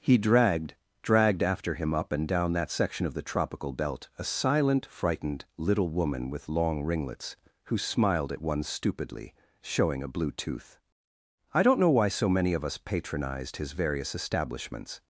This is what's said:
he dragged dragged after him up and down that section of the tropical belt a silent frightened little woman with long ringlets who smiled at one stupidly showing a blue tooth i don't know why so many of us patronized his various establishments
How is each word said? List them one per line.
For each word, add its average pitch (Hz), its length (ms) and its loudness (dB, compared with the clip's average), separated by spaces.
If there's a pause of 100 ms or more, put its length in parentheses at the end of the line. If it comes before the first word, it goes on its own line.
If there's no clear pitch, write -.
he 127 140 6
dragged 104 560 4 (300)
dragged 110 380 4
after 92 320 0
him 78 220 0
up 78 160 -2
and 76 160 0
down 87 260 2
that 85 160 0
section - 380 -2
of 69 80 -4
the 76 80 -4
tropical - 480 -4
belt 69 460 -4
a 90 60 -8
silent 135 640 0
frightened 76 580 -2 (120)
little 92 320 2
woman 73 420 -2
with 73 180 -8
long 80 340 0
ringlets 76 520 -4 (300)
who 113 120 -2
smiled 90 540 0
at 76 100 -6
one 76 220 0
stupidly 64 680 -6 (280)
showing 76 420 0
a 67 40 -6
blue 73 240 -2
tooth - 480 -10 (760)
i - 100 4
don't 247 160 6
know 185 100 6
why 117 180 6
so 101 220 0
many 92 240 4
of 76 120 -2
us - 140 -4
patronized 67 800 -4
his 71 160 -6
various 76 420 -2
establishments 60 840 -6 (180)